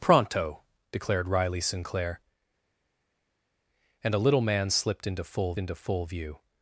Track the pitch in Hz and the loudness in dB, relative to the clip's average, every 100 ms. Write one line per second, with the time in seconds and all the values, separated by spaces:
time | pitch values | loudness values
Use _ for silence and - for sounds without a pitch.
0 | - 160 104 101 80 76 _ _ _ - | 8 6 6 -2 -2 -6 _ _ _ -6
1 | - 95 90 92 92 87 - 92 87 95 | -2 -2 2 0 0 -2 -4 -6 -6 -4
2 | 87 87 _ _ _ _ _ _ _ _ | -4 -8 _ _ _ _ _ _ _ _
3 | _ _ _ _ _ _ _ _ _ _ | _ _ _ _ _ _ _ _ _ _
4 | 113 104 120 139 110 104 98 - 110 98 | 0 2 4 2 2 0 0 -2 -2 -4
5 | 101 90 90 - 92 87 90 85 - 92 | -4 -6 -6 -4 -2 -2 -6 -6 -4 -4
6 | 85 87 76 76 _ _ | -4 -8 -8 -12 _ _